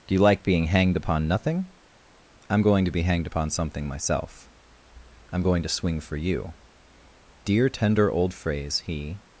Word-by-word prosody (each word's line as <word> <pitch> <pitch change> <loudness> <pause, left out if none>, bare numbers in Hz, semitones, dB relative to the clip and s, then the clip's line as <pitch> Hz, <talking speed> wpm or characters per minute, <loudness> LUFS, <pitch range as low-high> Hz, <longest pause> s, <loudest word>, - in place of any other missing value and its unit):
Do 95 - 0
you 95 - +3
like 100 -1 +6
being 85 -4 +2
hanged 95 +1 +3
upon 80 -3 -1
nothing? 160 - -1 0.8
I'm 105 +1 +4
going 100 -3 +4
to 90 - -1
be 85 -2 -1
hanged 85 -2 0
upon 80 -1 -3
something 75 -3 -4
myself. 70 0 -4 0.8
I'm 90 - -2
going 90 -2 +2
to 80 - -6
swing 85 -4 -1
for 75 0 -9
you... 90 +4 -4 0.9
Dear, 115 +7 +3
tender 105 -3 +2
old 90 +1 0
phrase,' 70 -5 -3
he 80 +5 -8
90 Hz, 165 wpm, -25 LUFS, 80-100 Hz, 0.9 s, like